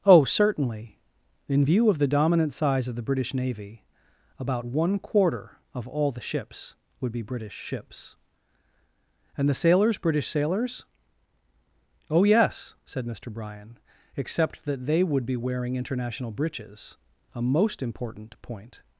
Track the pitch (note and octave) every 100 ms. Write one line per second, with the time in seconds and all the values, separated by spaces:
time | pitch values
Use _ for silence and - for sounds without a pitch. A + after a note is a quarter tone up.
0 | G3+ F3 C3+ - G#3 F3 B2+ G#2+ A2+ _
1 | _ _ _ _ - C#3 C#3 F#3+ A#3 D#3
2 | C#3+ C#3+ D#3 E3+ D#3 - D3+ C3+ B2 A#2+
3 | A2+ C3+ B2 C3 B2+ G#2+ G2+ A2 _ _
4 | _ _ _ _ C3 B2 A#2+ C3+ E3+ G3
5 | - G#3+ F#3 A#2 F#2+ - _ C3 A#2 D3+
6 | D3 A#2+ - C#3+ G#2+ - - - _ _
7 | B2+ A#2 G#2+ B2 A2 - - A#2+ - -
8 | - _ _ _ _ _ _ _ _ _
9 | _ _ _ - C#3+ C#3 E3+ F#3 G#3+ G#3+
10 | E3 D3 - D3+ D3+ F#3+ A#3+ - - _
11 | _ _ _ _ _ _ _ _ _ _
12 | _ D#3 G3+ A3 F3 - - _ - C3
13 | A#2+ A2+ - G#2+ G#2+ G#2 G#2+ A#2 _ _
14 | _ - C3 - D#3+ - - C3+ B2+ D#3+
15 | F3+ C#3 A#2+ B2 B2 B2+ B2 B2+ B2+ B2+
16 | B2 - A#2+ G#2+ D#3 - G2 G#2+ - -
17 | _ _ _ - B2 C#3+ G#3 - A#2+ -
18 | A#2 A2 G#2+ - - G#2+ A2+ - _